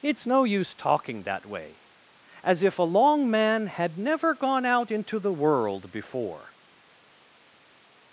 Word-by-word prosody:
"It's 295 -1 -2
no 260 +2 +4
use 200 -7 -1
talking 110 -7 -2
that - - -6
way, - - -13 0.5
as 185 +1 +1
if 195 -2 +2
a 175 - +3
long 260 - +4
man 220 0 +2
had 170 -2 -4
never 315 +8 +1
gone 265 -1 0
out 245 -1 +2
into 215 0 -4
the 200 -1 -1
world 110 - -1
before. 115 +4 -9
210 Hz, 140 wpm, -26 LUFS, 170-255 Hz, 0.5 s, no